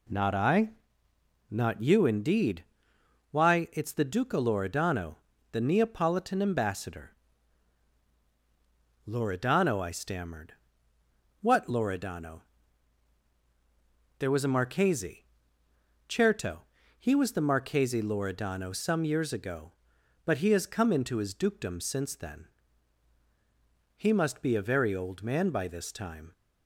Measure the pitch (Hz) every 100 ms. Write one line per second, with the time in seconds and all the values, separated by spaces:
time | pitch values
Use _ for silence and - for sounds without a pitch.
0 | - 98 101 98 110 180 220 - _ _
1 | _ _ _ _ _ 107 117 101 120 214
2 | 147 104 110 220 147 85 - _ _ _
3 | _ _ _ 147 165 170 165 - 139 -
4 | 139 202 254 175 117 104 95 131 170 127
5 | 82 - _ _ _ 117 123 196 226 -
6 | 165 180 - 190 202 160 107 95 - 82
7 | 69 _ _ _ _ _ _ _ _ _
8 | _ _ _ _ _ _ _ _ _ _
9 | - 117 110 90 123 156 175 101 87 -
10 | - 92 85 80 76 - _ _ _ _
11 | _ _ _ _ 214 247 - 120 107 92
12 | 98 87 80 80 _ _ _ _ _ _
13 | _ _ _ _ _ _ _ _ _ _
14 | _ _ 135 139 139 131 123 - 196 147
15 | 90 - _ _ _ _ _ _ _ _
16 | - - 226 214 98 80 _ _ _ _
17 | - 277 262 - 147 135 127 147 127 120
18 | 107 104 98 95 101 92 92 95 - 165
19 | 160 151 156 113 95 82 78 _ _ _
20 | _ _ - 143 202 202 - - 233 160
21 | 123 117 104 - 202 202 98 87 - 135
22 | 139 - 80 76 80 _ _ _ _ _
23 | _ _ _ _ _ _ _ _ _ _
24 | 208 214 151 - 135 110 101 139 117 95
25 | 92 95 107 143 190 120 92 85 - -
26 | 92 78 80 _ _ _